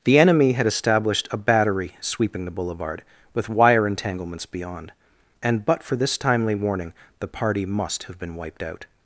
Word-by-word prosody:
The 130 +4 +7
enemy 155 -5 +7
had 125 -1 0
established 110 -1 +1
a 115 - -4
battery 105 -4 +2
sweeping 100 -5 -3
the 90 - -8
boulevard, 85 -3 -7 0.3
with - - -3
wire 115 0 +6
entanglements 90 -4 -5
beyond, 90 -2 -11 0.5
and 115 -3 0
but 165 +9 +1
for 135 - -3
this 135 +2 0
timely 115 -5 +1
warning 100 -5 -4 0.3
the - - -6
party 105 -4 -3
must 100 -3 -3
have 95 - -15
been 85 -2 -10
wiped 80 -2 -10
out. - - -11
105 Hz, 170 wpm, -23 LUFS, 90-115 Hz, 0.5 s, The